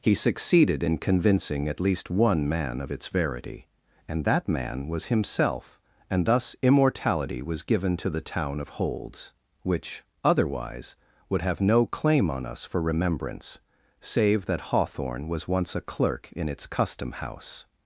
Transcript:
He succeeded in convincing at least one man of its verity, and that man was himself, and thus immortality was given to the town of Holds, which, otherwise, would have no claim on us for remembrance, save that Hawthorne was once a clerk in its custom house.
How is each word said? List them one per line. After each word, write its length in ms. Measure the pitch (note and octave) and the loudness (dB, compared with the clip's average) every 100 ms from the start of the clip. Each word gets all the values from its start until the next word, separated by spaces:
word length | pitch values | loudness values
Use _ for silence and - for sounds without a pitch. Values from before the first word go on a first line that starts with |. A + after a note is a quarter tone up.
He 140 | A2 | 4
succeeded 640 | G2+ A#2+ - - F3 A#2+ D2 | 4 2 -2 4 6 6 4
in 160 | E2 E2 | 0 0
convincing 680 | - F#2 F#2+ G2 - C#2+ D2+ | 2 4 4 4 2 -2 -2
at 120 | D2+ | 0
least 300 | F#2+ F2+ - | 0 0 -2
one 400 | F2+ A2+ E2+ D2 | 2 4 4 2
man 320 | E2 C#2 B1 | 0 -2 -6
of 120 | C#2+ | -6
its 180 | C#2+ - | -8 -4
verity, 580 | F#2 D#2 B1 A1 A1 - _ _ _ - | -2 -2 -4 -10 -14 -16 _ _ _ -6
and 160 | D#2+ | -2
that 240 | D2+ D3 - | 0 0 0
man 400 | D2+ A1+ B1+ C#2+ | -2 -2 -6 -4
was 200 | E2 - | -6 0
himself, 760 | A2 G#2+ - C3+ B1 - _ _ _ _ | 0 0 0 0 -2 -10 _ _ _ _
and 160 | F#2 | 0
thus 300 | E2+ B2 - - | 4 2 0 0
immortality 800 | B2+ C#3 C3+ - A#2+ E2+ C#2 B1+ | 4 6 4 2 -2 0 -2 -6
was 200 | D2 D#2+ | -4 -6
given 340 | - G#2+ F#2 F2 | 0 0 2 0
to 120 | F#2+ | -2
the 120 | D#2+ | -4
town 400 | - - D2 D2 | -4 -4 -4 -4
of 100 | C#2+ | -8
Holds, 640 | - E2 A#1+ A1 - - _ _ _ | -4 -4 -2 -8 -12 -16 _ _ _
which, 400 | F2+ F2 - - _ _ | -2 -2 -2 -16 _ _
otherwise, 720 | C#3+ E3 D#2+ C2 A#1 A#1 - - _ _ _ | 2 2 0 -2 -8 -10 -12 -18 _ _ _
would 100 | F#2+ | 0
have 200 | F2+ F2 | 0 2
no 240 | G2 A#2 A#2+ | 4 4 2
claim 420 | - D3+ D#3 F2 | 0 2 4 2
on 160 | C2+ | 0
us 180 | A#1+ A#1+ | -6 -10
for 180 | - F2+ | -4 -2
remembrance, 800 | D#2+ E2 F2+ D2+ C2+ G1+ - - _ _ _ _ | 0 2 0 0 -4 -8 -12 -14 _ _ _ _
save 460 | - B2+ G#2 G#2 | -4 2 4 2
that 160 | F#2+ E2 | 0 -4
Hawthorne 680 | - A2+ E2 - C2+ B1 D2+ | 0 0 0 -2 -4 -4 -4
was 200 | E2 - | -4 0
once 260 | F#2 F2+ | 0 0
a 60 | F2+ | -4
clerk 500 | - - A2 B1 - | -8 0 0 0 -8
in 140 | - D2+ | -4 -4
its 200 | C#2+ - | -4 -6
custom 460 | - G#2+ - B1+ | -2 -2 -2 -8
house. 540 | - B1 G#1 - - - _ | -8 -10 -10 -14 -16 -18 _